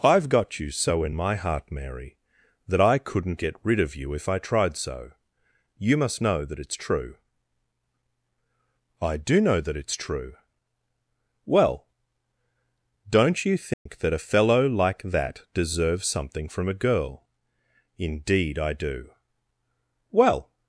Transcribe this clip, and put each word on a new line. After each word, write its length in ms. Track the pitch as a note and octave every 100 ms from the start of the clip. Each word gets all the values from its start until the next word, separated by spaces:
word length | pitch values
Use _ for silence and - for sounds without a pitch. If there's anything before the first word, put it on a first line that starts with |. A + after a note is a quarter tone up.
I've 260 | C3+ F#3+ D3
got 300 | B2+ G2+ -
you 120 | D2
so 320 | - - E2+
in 120 | D#2
my 220 | D#2 F2+
heart, 360 | G#2 F2+ D2 -
Mary, 440 | C#2+ C2+ B1+ C2 _ _ _ _ _ -
that 100 | F2+
I 200 | G#2 C#3
couldn't 440 | - G2+ F2+ E2+
get 140 | D#2+ -
rid 180 | G#2 A2+
of 160 | D#2 D2
you 160 | C2+
if 160 | D2 -
I 100 | F#2+
tried 380 | - A2+ F#2+ D2+
so. 340 | - B1+ A#1+ _ _ _ _ _ _ _
You 200 | G2+ D3
must 240 | C3 -
know 240 | A#2 E2
that 140 | C#2+ D2+
it's 280 | C#2 - -
true." 300 | D2 B1 - _ _ _ _ _ _ _ _ _ _ _ _ _ _ _ _ _ _
"I 160 | E2+ D2+
do 240 | D2+ F3
know 180 | G#3 F#2
that 160 | D2+
it's 300 | D2 C#2 -
true." 300 | - D2 B1+ - _ _ _ _ _ _ _ _ _ _
"Well! 420 | - F3+ C3+ B1+ _ _ _ _ _ _ _ _ _ _ _ _ -
Don't 340 | G#2 C3 F3+
you 140 | G3 F#3+
think 400 | - - - -
that 200 | E2 D#2+
a 80 |
fellow 420 | - G#2 A2 A#2+ C#3
like 340 | G#2+ F#2 F#2+
that 380 | F#2+ F2 C2+ - _
deserves 540 | F#2+ D#2+ D#2+ E2 F2+ -
something 400 | E2 C#2 D#2 D#2
from 220 | - F#2
a 120 | F#2+
girl?" 460 | B2 A2 C2+ C2 _ _ _ _ _ _ _ -
"Indeed 600 | F2 D#2 D2 G2 D#2+ D2
I 140 | D2+
do." 400 | D2 D2+ B1+ - _ _ _ _ _ _ _ _ _ _
"Well!" 380 | G#3+ B3+ C#2+ - _